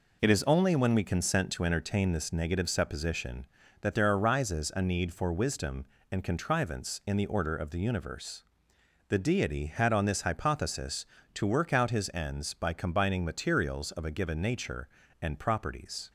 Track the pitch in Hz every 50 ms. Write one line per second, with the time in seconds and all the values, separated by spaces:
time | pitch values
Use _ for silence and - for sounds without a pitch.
0 | _ _ _ _ - 107 107 95 - 139 151 175 190 190 170 139 127 117 117 110
1 | 92 - 98 90 87 - - 98 92 - - - 87 85 85 80 76 - - 101
2 | 95 92 85 80 - - - 82 85 82 92 92 90 - - - 87 - - 73
3 | 78 82 82 - - 62 60 60 - _ _ _ - - _ _ - 104 - 113
4 | 104 104 101 98 101 113 123 139 135 101 87 78 78 - - 95 92 90 90 87
5 | 92 87 - - 92 87 85 85 113 139 135 - - 73 65 67 67 _ _ _
6 | _ _ 98 92 - - 90 82 - - 156 165 135 87 71 64 62 - - -
7 | _ 101 101 101 101 - - 104 82 76 80 - 82 76 76 85 95 120 120 90
8 | 69 65 64 - - - - - _ _ _ _ _ _ _ _ _ _ _ _
9 | _ _ 104 98 92 139 180 202 135 76 73 71 73 78 - - 117 117 113 104
10 | 98 104 95 - - 90 80 - - 151 151 - 87 80 - - 65 67 - -
11 | - _ - - _ _ _ - - 101 110 147 170 - 147 127 123 110 120 110
12 | 95 - - 87 78 71 69 71 73 - - _ 87 85 85 - - 90 82 101
13 | 98 98 95 90 87 82 76 - - 170 170 135 85 69 67 69 73 - - 87
14 | 78 80 78 - 95 82 80 78 90 113 123 - - - 64 62 64 _ _ _
15 | - _ _ _ - 80 73 - - 117 110 107 - 76 65 67 - - - -
16 | - -